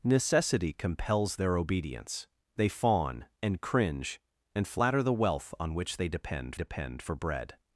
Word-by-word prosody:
Necessity 130 - +4
compels 100 +4 0
their 90 -2 +2
obedience; 85 -7 -3 0.3
they 105 - +4
fawn, 90 - +2 0.2
and 95 -5 0
cringe, 85 - +1 0.4
and 100 -2 +1
flatter 130 +6 +3
the 130 0 +4
wealth 110 -5 +1
on 80 0 -3
which 90 +1 -2
they 90 - 0
depend 65 -5 -6
depend 60 0 -7
for - - -4
bread. - - -4
95 Hz, 145 wpm, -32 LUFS, 80-115 Hz, 0.4 s, Necessity